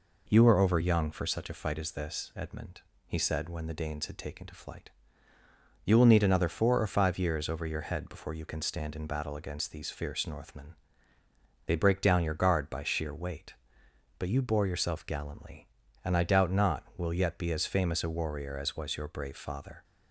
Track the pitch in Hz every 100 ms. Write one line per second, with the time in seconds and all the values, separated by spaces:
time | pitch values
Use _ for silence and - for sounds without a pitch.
0 | _ _ - 107 117 95 95 87 87 85
1 | 78 - 80 - - - 80 78 80 -
2 | 76 - - - 85 - 80 - _ _
3 | _ 85 - 76 80 85 80 80 80 76
4 | - - 78 - - - - - - _
5 | _ _ _ _ _ _ _ _ - 110
6 | 123 110 98 92 87 - 117 123 107 -
7 | 95 90 90 80 76 80 80 78 - 80
8 | 76 - - 80 80 80 - 78 78 76
9 | 76 73 73 73 76 73 - 76 76 -
10 | 80 69 - 73 73 73 71 - _ _
11 | _ _ _ _ _ _ - 85 101 95
12 | 101 90 80 76 92 82 71 69 73 -
13 | 76 73 87 80 - - _ _ - _
14 | _ _ 92 123 123 110 98 87 - 82
15 | - 73 71 71 71 76 - _ _ _
16 | 92 87 87 95 87 95 101 76 - -
17 | 85 85 90 - 85 80 - 98 90 85
18 | 82 82 80 73 69 69 73 - 76 -
19 | 76 - 69 - - 71 - - _ _
20 | _